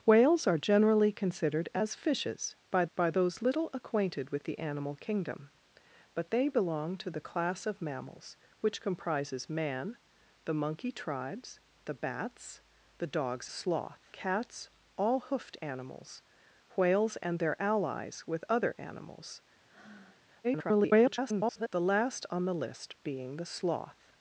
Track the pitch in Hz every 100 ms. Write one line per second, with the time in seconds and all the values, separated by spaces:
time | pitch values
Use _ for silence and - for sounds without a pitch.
0 | - 220 262 330 - 165 - 208 214 220
1 | 214 208 190 180 156 151 170 185 214 -
2 | 320 277 - 110 - - _ 185 170 -
3 | 170 175 180 - 240 285 320 254 - 214
4 | 190 - 135 143 - - 160 147 143 147
5 | - 208 170 - 139 _ _ - _ -
6 | - - 170 233 285 254 180 156 156 185
7 | 185 165 - 170 170 185 220 208 156 131
8 | 135 - - - _ _ 143 - 208 180
9 | - 147 143 127 - 160 156 131 160 240
10 | _ _ _ _ - 156 147 160 247 -
11 | - 135 131 214 - - _ _ - 143
12 | 139 123 208 - - - _ _ _ _
13 | 160 160 127 123 - - 185 160 - -
14 | _ - 190 190 240 - - _ _ -
15 | 208 254 - 277 - - 151 131 131 -
16 | - - _ _ _ _ _ - 180 190
17 | 220 - 175 170 160 - 202 214 156 117
18 | - - - 160 - 233 196 - - -
19 | - - 160 - _ _ _ - - -
20 | - - _ - 240 269 - 208 208 214
21 | 254 - 254 208 220 - 233 180 175 202
22 | 247 - - 180 180 175 120 120 - -
23 | 151 131 127 147 170 - 180 143 - -
24 | _ _